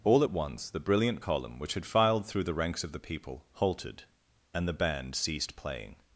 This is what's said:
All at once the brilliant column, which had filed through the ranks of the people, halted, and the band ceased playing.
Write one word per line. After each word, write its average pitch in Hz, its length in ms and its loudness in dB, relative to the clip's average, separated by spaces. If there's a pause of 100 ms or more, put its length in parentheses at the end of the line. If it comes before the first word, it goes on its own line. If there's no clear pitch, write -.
All 123 200 8
at 131 100 2
once 73 380 -4
the 82 100 -6
brilliant 101 400 2
column, 64 420 -4
which 73 140 -6
had 90 140 -4
filed 110 400 4
through 95 180 -2
the 82 100 -2
ranks 82 300 -2
of 78 80 -10
the - 60 -10
people, 71 540 -10
halted, 90 520 -2 (480)
and 87 160 0
the 82 60 -2
band 69 400 -2
ceased - 420 -4
playing. 55 400 -8 (180)